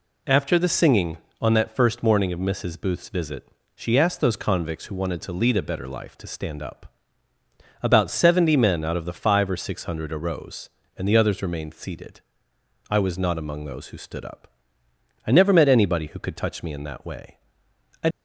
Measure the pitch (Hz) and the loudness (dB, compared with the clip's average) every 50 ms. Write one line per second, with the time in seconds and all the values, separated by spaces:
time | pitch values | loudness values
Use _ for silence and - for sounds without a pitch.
0 | _ _ _ _ _ 139 135 143 143 - 175 175 170 170 - - 175 151 127 101 | _ _ _ _ _ 0 0 0 2 2 2 2 2 0 0 2 4 4 6 4
1 | 87 82 82 - _ _ _ _ - 113 110 110 - - - - 123 117 - - | 2 0 -6 -10 _ _ _ _ 2 2 4 2 2 0 0 2 2 2 2 0
2 | - 113 107 101 98 92 90 85 92 95 92 - - 90 82 82 - 95 90 - | 2 2 4 4 2 0 -2 -2 -2 -2 -2 -2 -6 -8 -8 -4 -4 -4 -4 -4
3 | - - - 90 82 71 73 64 _ _ _ _ _ _ _ _ - - 113 131 | -6 -6 -6 -6 -4 -4 -8 -10 _ _ _ _ _ _ _ _ -2 0 2 2
4 | 160 180 - - - 123 107 - - - 98 90 82 76 82 - - - 98 92 | 2 0 0 0 0 0 0 0 0 0 0 0 0 -4 -6 -8 -8 -10 -6 -4
5 | 95 92 90 85 - - 87 90 113 123 117 98 76 82 85 73 67 65 67 55 | -2 -2 -2 -4 -6 -8 -4 0 0 2 2 0 -2 -2 -6 -6 -6 -8 -10 -10
6 | 50 - _ - - - - - - 82 76 73 73 57 - _ - - _ _ | -12 -14 _ -16 -16 -14 -10 -8 -8 -8 -6 -8 -8 -10 -12 _ -20 -20 _ _
7 | _ _ _ _ _ _ _ _ _ _ _ _ - _ _ _ - 113 123 110 | _ _ _ _ _ _ _ _ _ _ _ _ -20 _ _ _ 2 4 4 4
8 | 98 - - - - 170 170 180 170 160 156 135 117 101 87 80 78 80 85 87 | 4 2 0 4 4 6 6 6 4 4 4 4 4 4 4 2 0 -2 -2 -2
9 | 80 87 85 - - 113 101 101 101 95 92 - - - 90 - - - 85 80 | -2 -4 -10 -2 0 2 2 2 2 0 -2 -6 -4 -8 -8 -8 -6 -6 -6 -4
10 | 80 76 78 76 78 85 78 - - - - - - - _ _ _ _ _ - | -4 -6 -6 -4 -4 -4 -4 -6 -8 -14 -16 -16 -18 -20 _ _ _ _ _ -6
11 | 92 101 107 110 107 107 95 - - 87 87 82 78 76 - - - - 85 78 | -2 2 2 4 4 2 0 -2 -4 -4 -4 -4 -6 -8 -10 -12 -10 -10 -10 -10
12 | - - - - _ _ _ _ _ _ _ _ _ _ _ _ _ _ 110 107 | -12 -16 -18 -20 _ _ _ _ _ _ _ _ _ _ _ _ _ _ 0 0
13 | 98 95 85 92 92 90 85 82 78 76 73 73 73 73 64 69 - - - 85 | 0 0 -2 0 -2 -2 -2 -2 -4 -6 -6 -8 -8 -8 -10 -10 -12 -14 -14 -16
14 | - - - 71 - - - _ - _ _ _ _ _ _ _ _ _ _ _ | -14 -10 -10 -10 -10 -10 -16 _ -20 _ _ _ _ _ _ _ _ _ _ _
15 | _ _ _ _ _ - 120 165 196 196 190 175 151 139 131 117 104 87 87 80 | _ _ _ _ _ 2 4 4 6 6 6 6 6 6 6 6 4 4 2 -2
16 | 78 76 - - - 101 82 - - 87 - - - 82 73 71 73 73 67 - | -2 -6 -10 -8 -8 -8 -6 -4 -6 -6 -6 -6 -8 -8 -6 -6 -8 -10 -10 -10
17 | _ 85 73 65 50 - _ _ _ _ _ _ _ _ _ _ _ _ _ _ | _ -10 -10 -10 -12 -16 _ _ _ _ _ _ _ _ _ _ _ _ _ _
18 | - 160 - _ | -4 -4 -2 _